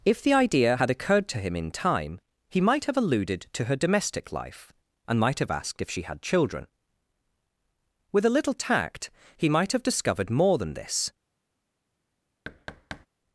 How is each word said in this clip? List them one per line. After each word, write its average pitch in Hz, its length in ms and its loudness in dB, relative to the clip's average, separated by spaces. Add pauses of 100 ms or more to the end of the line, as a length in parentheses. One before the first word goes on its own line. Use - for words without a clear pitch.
If 214 200 2
the 277 100 4
idea 139 440 4
had 123 160 0
occurred 196 380 2
to 110 100 -6
him 90 180 -2
in 80 160 -4
time 92 480 -2 (280)
he 185 120 0
might 247 240 2
have 277 120 -2
alluded 104 560 0
to 123 120 -4
her 131 120 -2
domestic - 560 -2
life, - 400 -10 (360)
and 117 100 2
might 123 220 2
have 131 100 -2
asked 73 300 -6
if 90 100 -6
she 87 120 -6
had 73 200 -12
children. 95 440 0 (1500)
With 202 120 2
a 233 100 4
little 285 200 2
tact - 560 -4 (260)
he 160 120 0
might 160 240 2
have 247 100 0
discovered 101 480 -2
more 170 260 4
than 80 180 -4
this. - 360 -6 (2250)